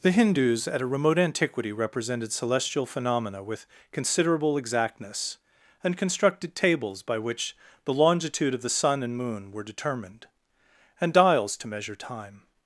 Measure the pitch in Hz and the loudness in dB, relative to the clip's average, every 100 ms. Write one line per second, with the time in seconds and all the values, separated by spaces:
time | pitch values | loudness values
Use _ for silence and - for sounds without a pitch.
0 | 185 185 214 156 127 117 - 147 127 139 | 4 6 4 6 4 2 0 -2 -2 2
1 | 151 160 175 - 151 - 113 104 110 127 | 4 4 2 2 0 0 -6 -2 -2 -2
2 | 113 123 110 - 120 127 - 147 127 139 | -4 -4 -4 -4 0 0 0 -4 -4 -4
3 | 123 120 110 98 101 110 - - _ - | -2 -2 -2 -8 -8 -10 -10 -20 _ -6
4 | 127 - 170 165 151 143 117 117 113 _ | -2 0 2 2 2 0 0 0 0 _
5 | 104 104 - - _ _ _ _ 180 180 | -12 -8 -8 -10 _ _ _ _ -4 -2
6 | 190 - 202 - 175 - 185 160 110 95 | -2 2 2 2 -12 0 2 2 -2 -8
7 | - 110 117 117 - - - _ - 135 | -4 -4 -4 -6 -8 -10 -20 _ -4 4
8 | 160 175 160 - 143 123 120 - 147 139 | 4 4 -2 -2 -2 -2 -4 0 2 0
9 | 120 120 123 107 98 104 104 - 147 127 | -4 -6 -6 -8 -10 -12 -12 -8 -6 -6
10 | 95 110 - _ _ _ _ _ _ _ | -10 -18 -20 _ _ _ _ _ _ _
11 | 170 180 185 147 101 - 117 104 104 101 | 4 6 6 4 2 -6 -8 -8 -8 -12
12 | - 120 101 101 _ _ | -12 -12 -14 -20 _ _